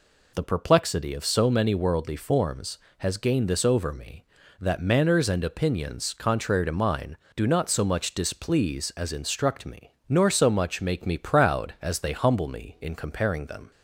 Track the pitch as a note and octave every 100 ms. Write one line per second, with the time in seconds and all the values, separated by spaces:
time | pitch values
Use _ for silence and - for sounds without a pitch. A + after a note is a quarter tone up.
0 | _ _ _ - - F2+ - D#3+ - E2+
1 | D2 C#2 - - A#2+ A#2+ A2 G2 F2+ E2
2 | D#2 D2+ - C#3+ E2+ B1+ - - _ _
3 | F#2+ G2 B2 C3 G2+ F2+ B2 B2 D#2 C2+
4 | B1 - _ _ - - F#2 E2 F#2 B2
5 | D#3+ E3+ A#2 F2+ E2+ - D#3 G2+ C#2+ B1
6 | - - A2+ A2+ - G2 E2 E2 A2 D2
7 | C#2 - _ - A2 F3 - - G2 F2
8 | - - E2+ - - E3+ F#2 C#2 - -
9 | E2+ D2 D2 - C#3 - - - - _
10 | _ D3+ G3 - C3 G2+ F2+ - F2+ F2+
11 | - E2 - D3+ A2+ C2+ G#1 - E2+ E2+
12 | D2+ D2 B2+ A#2+ D2 A#1+ A1 - D#2+ E2
13 | D#2+ - A2 D#2+ C#2+ - C2+ _